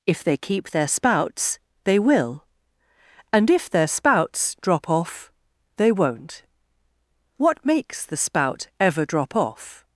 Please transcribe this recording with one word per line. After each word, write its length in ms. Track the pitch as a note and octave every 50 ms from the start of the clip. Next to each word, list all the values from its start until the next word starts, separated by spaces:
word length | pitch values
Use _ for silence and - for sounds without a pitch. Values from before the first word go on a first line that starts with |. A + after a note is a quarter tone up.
| _
If 160 | - E3 - -
they 140 | F3 C#3+
keep 320 | - - - G3 F#3+ - -
their 180 | - D#3+ D3+
spouts, 720 | C#3 - - - B3 G#3+ D3+ D#3 - - - - - - - _ _ _ _ _
they 160 | F#3+ F#3+ G3+
will; 460 | G#3 C4+ D4 G#3+ B2+ A#2 B2+ D3 _ _ _ _ _ _ _ _ _ _ _ _ _ _ _ - - _
and 180 | - G#3+ G#3+ A#3+
if 200 | F4 F4 - -
their 180 | - F3 D#3
spouts 680 | D#3 - - - D4 B3+ F#3 E3 - - - - - - _
drop 280 | - F#3+ F3 D3+ - -
off, 420 | E3 D#3+ E3 - - - - _ _ _ _ _ _ _ _ _ _
they 140 | - G#3 A3+
won't." 520 | A3 F#3+ E3+ C3+ A#2 A2+ B2 D#3 - - _ _ _ _ _ _ _ _ _ _ _ _ _ _ _ _ _ _ _
"What 280 | - C#4 E4 - - _
makes 400 | C4+ D#4 D#4 - - - - -
the 120 | - D#3+
spout 500 | - - - - D#3 C#3 C3 B2+ - - _ _ _
ever 260 | G3 F#3 C#3+ D#3+ D3+
drop 300 | - - D#3 C3+ - -
off?" 500 | A3+ D#3+ A2 A2 - - - - - _ _ _